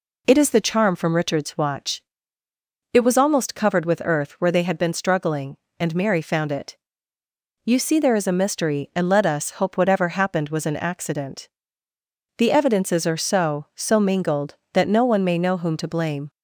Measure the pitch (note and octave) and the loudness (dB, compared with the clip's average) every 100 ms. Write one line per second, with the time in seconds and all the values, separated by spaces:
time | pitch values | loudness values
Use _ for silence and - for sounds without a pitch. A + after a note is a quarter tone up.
0 | _ _ - C4+ D4 A3+ - A3 G#3+ F3 | _ _ 4 4 6 2 0 2 2 2
1 | E3+ E3 F3 D#3+ D3 - D3 C3+ - - | 0 0 0 -4 -4 -4 -4 -4 -8 -10
2 | _ _ _ _ _ _ _ _ _ A#3+ | _ _ _ _ _ _ _ _ _ 2
3 | A#3 B3+ C#4+ D4 - - G#3 F#3 E3 E3 | 4 4 4 2 -2 -2 0 0 0 -2
4 | - D#3 C#3+ - F3 F3 F3 F3 E3+ E3+ | 0 -2 -2 -2 0 0 -2 -2 -2 -2
5 | - F#3 F3 D3 C#3 - _ _ E3+ E3 | -2 0 0 -4 -8 -14 _ _ -4 -2
6 | G#3 F3 - D#3+ D3+ C#3+ - - _ _ | 0 -2 -2 -4 -2 -6 -8 -20 _ _
7 | _ _ _ _ _ _ - B3+ - D#4 | _ _ _ _ _ _ -2 0 2 2
8 | C#4+ G#3+ F#3+ F3+ G3 - D#3+ C#3+ C#3 F3 | 2 2 0 0 -2 -2 -2 -4 -4 -4
9 | F3+ G3 F#3+ D3 - - F#3+ - F#3 F#3+ | 2 2 2 -2 -6 -4 -4 0 2 2
10 | E3+ F#3+ G3 E3 D3 D#3 D#3 D3+ E3+ F3+ | 0 0 -2 -2 -2 -4 -4 -4 -6 -8
11 | - D3+ C3+ - - _ _ _ _ _ | -8 -6 -8 -12 -20 _ _ _ _ _
12 | _ _ _ - A3+ D4 C#4 G3+ F#3 F3 | _ _ _ 0 2 4 4 0 0 -2
13 | E3 D#3+ - G3 D#3+ D3 - - - A3 | 0 -2 0 0 0 -4 -8 -10 0 2
14 | G3+ F#3+ E3+ D3 C#3+ _ _ F#3+ F3+ G#3 | 2 0 -2 -2 -4 _ _ 0 2 2
15 | B3 G#3 F#3 E3+ F3+ F#3 E3+ D#3+ D#3+ E3 | 2 2 0 0 0 -2 -2 -4 -4 -4
16 | E3 C#3+ D3 _ | -4 -4 -10 _